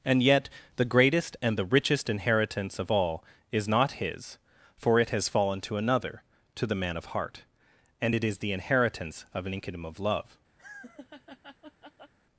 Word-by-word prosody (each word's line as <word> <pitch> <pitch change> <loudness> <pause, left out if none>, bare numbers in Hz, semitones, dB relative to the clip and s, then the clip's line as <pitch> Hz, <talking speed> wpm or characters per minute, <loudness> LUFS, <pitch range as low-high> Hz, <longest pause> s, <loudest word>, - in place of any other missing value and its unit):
And 130 -1 +4
yet, 140 +1 +6 0.3
the 125 - +3
greatest 130 +8 +4
and 115 -3 0
the 100 - 0
richest 140 +5 +3
inheritance 110 -2 0
of 95 - -5
all 80 -3 +1 0.3
is 105 -1 -1
not 125 +6 +3
his, - - -7 0.4
for 115 0 +4
it 115 -1 +3
has 105 -6 0
fallen 100 -3 0
to 105 - -5
another, 125 +5 -1 0.3
to - - -3
the 110 - -1
man 90 -3 -3
of - - -9
heart, - - -6 0.6
and 115 0 +1
it 115 0 0
is 105 -3 -1
the 105 0 -4
inheritance 95 - 0
of 90 +1 -6
an 95 0 -5
kingdom 90 -5 -10
of 80 +4 -13
love. 105 +1 -3
110 Hz, 165 wpm, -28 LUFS, 95-125 Hz, 0.6 s, yet